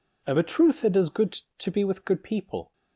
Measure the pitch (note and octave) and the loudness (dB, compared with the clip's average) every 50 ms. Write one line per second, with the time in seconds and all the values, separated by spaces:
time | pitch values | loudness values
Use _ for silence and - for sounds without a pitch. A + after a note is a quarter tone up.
0 | _ _ _ _ _ - C3+ D3+ E3 - - - E4+ E4 B3+ - - G#3+ F3+ G3 | _ _ _ _ _ -2 -2 -2 -2 -2 2 4 4 4 4 2 -2 0 2 2
1 | F3+ D3+ _ - A3 F#3 - - _ _ _ - - G3 F3+ G#3 G3+ G3 F#3+ - | 0 0 _ -2 -2 -2 -2 -10 _ _ _ -6 -6 -2 -2 0 0 0 -2 -6
2 | _ - F#3+ - - - A3 G#3 - _ - F2+ D#2+ _ _ _ _ _ _ | _ -2 -2 -2 -2 -6 -6 -6 -6 _ -10 -10 -10 _ _ _ _ _ _